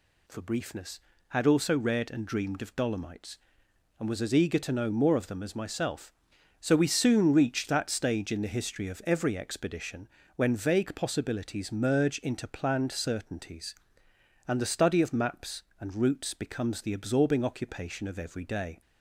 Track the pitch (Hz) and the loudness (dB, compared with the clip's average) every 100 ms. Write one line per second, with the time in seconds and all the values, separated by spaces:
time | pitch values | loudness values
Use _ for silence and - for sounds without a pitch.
0 | _ _ _ - 90 117 - 104 87 - | _ _ _ -14 -4 -4 -4 -12 -12 -16
1 | _ _ _ 127 127 147 - 151 117 117 | _ _ _ 2 6 6 4 2 2 0
2 | 117 113 104 110 98 95 110 - 123 101 | -2 -6 -2 -2 -2 -4 -6 -2 -2 -2
3 | 85 - - - _ _ _ _ _ _ | -6 -12 -18 -18 _ _ _ _ _ _
4 | 110 110 113 135 170 151 - 123 117 107 | -4 -2 2 4 4 2 0 -2 0 2
5 | 151 143 - 95 101 113 110 - 160 73 | 4 4 0 -8 -8 -8 -8 -4 -4 -6
6 | - _ _ _ _ _ - 156 165 - | -14 _ _ _ _ _ 2 4 6 4
7 | 247 226 170 147 127 - - 147 - - | 6 6 8 6 6 2 0 -2 0 -2
8 | 131 110 101 104 104 120 - - 95 95 | 0 0 0 -2 -2 -4 -6 -6 -6 -6
9 | - 170 160 95 - - 87 - - 90 | -2 0 0 -2 -8 -8 -8 -8 -10 -14
10 | 98 _ _ - 123 117 151 185 190 - | -18 _ _ 0 0 2 2 2 0 -4
11 | 165 - 127 107 - 104 95 107 127 139 | -2 -2 -2 -4 -4 -8 -4 0 2 4
12 | 143 - 143 120 117 - 139 135 131 - | 2 -2 -6 -6 -8 -4 0 0 0 -2
13 | - 113 - 87 - 85 - - _ _ | -4 -4 -6 -14 -12 -14 -14 -16 _ _
14 | _ _ _ _ - 123 120 - 170 175 | _ _ _ _ -4 -2 -2 2 4 4
15 | 151 120 120 - - - _ _ 98 98 | 2 0 -2 -4 -12 -12 _ _ -8 2
16 | 127 143 - - 107 - 117 104 110 101 | 2 2 -6 -8 -8 -4 -4 -2 -4 -6
17 | 101 123 147 143 123 - 120 - 87 - | 0 4 4 4 0 -4 -10 -8 -10 -8
18 | 98 90 85 92 90 107 87 80 _ _ | -8 -6 -10 -10 -6 -6 -6 -10 _ _